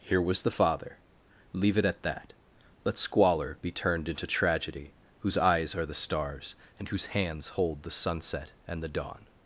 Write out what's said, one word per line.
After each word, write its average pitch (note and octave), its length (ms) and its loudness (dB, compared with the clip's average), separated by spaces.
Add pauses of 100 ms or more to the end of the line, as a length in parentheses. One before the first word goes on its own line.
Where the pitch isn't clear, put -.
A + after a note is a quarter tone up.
Here F#2 200 2
was F#2 200 2
the A#2 100 0
father; - 480 0 (540)
leave G2 240 2
it G2+ 80 2
at F#2 160 0
that. - 320 -6 (500)
Let - 140 -2
Squalor F2 640 4
be F2+ 100 -4
turned E2 380 0
into D#2+ 160 -4
Tragedy, D#2 720 -2 (240)
whose G2 180 0
eyes E2 380 4
are E2+ 100 0
the D2+ 80 -8
stars, C#2+ 640 -2 (240)
and G2+ 100 -8
whose - 180 0
hands E2+ 420 -2
hold D#2+ 340 -2
the E2 80 -6
sunset E2 600 0 (140)
and E2+ 140 -6
the D#2+ 80 -6
dawn. - 380 -8 (180)